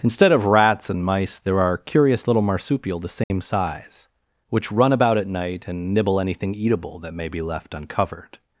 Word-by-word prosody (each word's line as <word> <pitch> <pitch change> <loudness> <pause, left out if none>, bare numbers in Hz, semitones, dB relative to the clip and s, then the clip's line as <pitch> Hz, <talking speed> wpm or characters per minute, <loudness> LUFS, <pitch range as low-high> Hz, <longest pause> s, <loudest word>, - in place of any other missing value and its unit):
Instead 120 - +5
of 105 - +4
rats 110 0 +5
and 90 -2 -3
mice 95 0 -1
there 95 0 -1
are 90 -1 +2
curious 135 - +2
little 120 -2 +3
marsupial 100 -1 -2
the 85 +1 -8
same 95 -1 -3
size, 90 -5 -5 0.4
which - - -2
run 125 +5 +4
about 120 -4 +4
at 100 -2 -2
night 90 -1 -6
and 90 +2 -5
nibble 100 -2 +2
anything 95 +1 -4
eatable 110 -3 -2
that 85 -1 -12
may 85 -1 -7
be 85 -1 -7
left 80 -1 -7
uncovered. 75 0 -6
95 Hz, 190 wpm, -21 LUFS, 90-110 Hz, 0.4 s, Instead